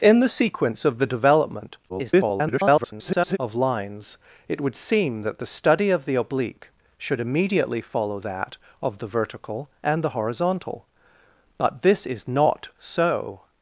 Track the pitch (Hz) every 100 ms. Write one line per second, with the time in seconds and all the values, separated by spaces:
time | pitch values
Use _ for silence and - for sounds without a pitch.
0 | 208 233 254 - 233 - 131 107 151 117
1 | 131 123 135 156 - 110 - - _ 92
2 | 120 180 107 98 151 - 190 147 - 107
3 | - - 175 185 120 117 131 117 101 104
4 | 104 - _ - - - 139 - - 214
5 | 165 110 107 - 120 - 165 160 202 175
6 | 143 127 113 135 117 - - _ _ _
7 | - 131 117 143 190 190 - 120 - 123
8 | 104 101 101 92 - - _ _ 143 101
9 | 110 113 107 113 - 110 147 _ 147 160
10 | 151 123 110 120 175 185 - - _ _
11 | _ _ _ _ _ - 131 - 185 202
12 | - 117 - 131 147 - - _ - -
13 | 170 120 113 98 _ _